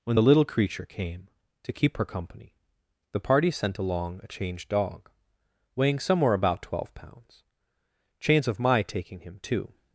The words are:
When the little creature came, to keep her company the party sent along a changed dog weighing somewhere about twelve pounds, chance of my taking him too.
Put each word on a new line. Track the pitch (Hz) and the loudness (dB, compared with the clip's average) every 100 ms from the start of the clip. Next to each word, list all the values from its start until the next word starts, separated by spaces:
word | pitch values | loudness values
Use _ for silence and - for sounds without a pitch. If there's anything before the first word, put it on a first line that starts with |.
When | - | 2
the | 113 | 4
little | 117 151 | 6 6
creature | 147 - 101 - | 4 2 0 -2
came, | - - 87 90 - _ _ _ | -12 -8 -8 -8 -16 _ _ _
to | - | -12
keep | - 147 - | 0 0 0
her | |
company | 107 95 85 - - _ _ _ _ _ _ | -4 -4 -8 -16 -20 _ _ _ _ _ _
the | 101 | -8
party | - 139 170 | 2 4 4
sent | - 101 95 | 0 -4 -2
along | 95 87 87 92 | -2 -2 -4 -10
a | - | -16
changed | - 92 87 - | -8 -6 -6 -2
dog | 104 92 85 _ _ _ _ _ _ _ | 0 0 -6 _ _ _ _ _ _ _
weighing | - 139 139 | 0 0 0
somewhere | - 185 135 | 0 2 4
about | 98 95 87 | 4 2 0
twelve | - - - | -6 -6 -6
pounds, | - - - _ _ _ _ _ _ _ _ _ _ | -14 -18 -20 _ _ _ _ _ _ _ _ _ _
chance | - 156 127 | 2 2 2
of | 110 | 0
my | 123 123 | 2 2
taking | 101 98 - 92 | 0 -6 -8 -14
him | 87 101 | -14 -16
too. | - 113 - _ _ | -4 -4 -4 _ _